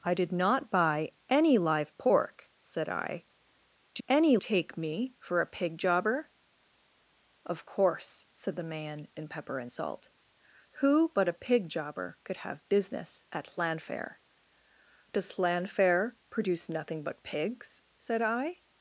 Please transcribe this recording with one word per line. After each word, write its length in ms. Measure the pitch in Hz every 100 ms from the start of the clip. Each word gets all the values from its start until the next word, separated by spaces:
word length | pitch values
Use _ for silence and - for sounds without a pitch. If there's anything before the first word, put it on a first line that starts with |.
"I 100 | -
did 160 | 180 175
not 400 | 180 185 233 -
buy 400 | 185 165 151 156 _ -
any 280 | 277 320 233
live 360 | 165 156 147 -
pork," 520 | 254 202 - - _ _
said 280 | - 165 156
I; 360 | 87 - 170 _ _ _ _ _ _ _
"do 100 | - -
any 280 | 277 320
take 420 | 226 - 196 156 -
me 360 | 160 160 254 _
for 200 | - 175
a 60 |
pig 320 | 160 - 175 165
jobber?" 540 | 190 175 214 262 - _ _ _ _ _ _ _ _ _ _ _
"Of 200 | - 165
course," 600 | - - 190 - - - -
said 240 | - -
the 80 | 151
man 440 | 165 156 151 151 151
in 120 | - 156
pepper 320 | 156 - 131
and 120 | 120
salt; 400 | - 78 - - _ _ _ _ - _ -
"who 320 | 277 294 320
but 120 | - 185
a 60 |
pig 340 | 175 - 247 170
jobber 500 | 160 147 - 90 -
could 140 | - 185
have 320 | 190 151 _
business 560 | 202 196 - 170 - _
at 240 | - - -
Llanfair?" 640 | 170 160 - - - - _ _ _ _ _ _ _ _ _
"Does 280 | 208 185 -
Llanfair 760 | 180 175 185 - 190 175 226 - _
produce 380 | - 214 170 -
nothing 340 | 160 147 160
but 200 | 147 -
pigs?" 600 | - 147 170 247 - - _ _
said 220 | - 226
I. 380 | 226 233 294 359 _ _